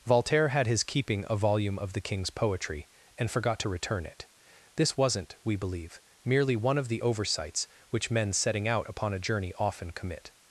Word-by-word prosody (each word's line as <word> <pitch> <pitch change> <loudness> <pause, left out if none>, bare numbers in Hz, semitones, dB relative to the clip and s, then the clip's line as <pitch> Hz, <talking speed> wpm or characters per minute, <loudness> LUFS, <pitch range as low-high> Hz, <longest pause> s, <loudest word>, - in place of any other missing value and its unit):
Voltaire 125 +6 +5
had 135 -3 +3
his 115 -3 +4
keeping 110 -8 -1
a 110 - +2
volume 105 -1 +2
of 100 -1 -6
the 105 - -3
King's 95 -2 -3
poetry, 90 -6 -3 0.3
and 120 -3 -1
forgot 115 +2 0
to - - 0
return 90 -3 -3
it. - - -14 0.5
This 160 -2 +3
wasn't, 115 - +1
we 110 -2 0
believe, 90 -4 -7 0.2
merely 130 0 +4
one 130 +6 +2
of 135 -4 -1
the 115 0 -2
oversights 110 -4 0 0.2
which - - -1
men 110 -4 +1
setting 105 +4 +2
out 115 -3 +1
upon 105 -2 -3
a - - -3
journey 95 -1 -2
often 100 -4 -2
commit. 90 0 -10
105 Hz, 190 wpm, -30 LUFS, 95-120 Hz, 0.5 s, Voltaire